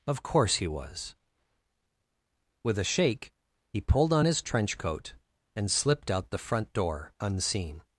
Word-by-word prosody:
Of 145 -2 -2
course 95 - +4
he 95 - -1
was. 75 -4 -8 1.5
With - - 0
a - - +1
shake - - +1 0.4
he 105 - -4
pulled 155 +10 +4
on 155 -1 +5
his 165 -2 +3
trench 105 -4 -1
coat - - -6 0.4
and 100 -2 -2
slipped 145 +8 +3
out 95 -1 -2
the - - -4
front 115 -2 -3
door 80 -8 -3
unseen. 95 -5 -2
100 Hz, 150 wpm, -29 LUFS, 90-130 Hz, 1.5 s, on